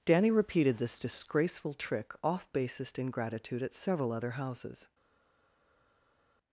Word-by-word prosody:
Danny 180 +6 +7
repeated 170 - +5
this 120 0 -2
disgraceful 150 +6 -1
trick 110 -5 -4
off 170 +5 0
basest 130 -1 -3
ingratitude 120 -2 -3
at 130 - -3
several 145 -11 0
other 120 +1 -3
houses. 130 -1 -7
130 Hz, 110 wpm, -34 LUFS, 120-165 Hz, -, Danny